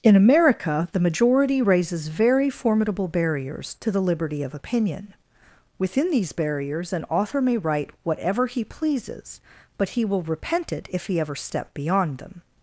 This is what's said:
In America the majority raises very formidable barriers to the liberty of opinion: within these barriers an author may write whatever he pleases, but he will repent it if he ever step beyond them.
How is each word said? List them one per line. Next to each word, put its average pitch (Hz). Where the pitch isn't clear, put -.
In 214
America 196
the 190
majority 254
raises 180
very 240
formidable 214
barriers 156
to 220
the 190
liberty 156
of 139
opinion: 202
within 262
these 214
barriers 151
an 165
author 202
may 247
write 156
whatever 202
he 233
pleases, -
but 196
he 233
will 196
repent 160
it -
if 180
he 180
ever 151
step -
beyond 156
them. -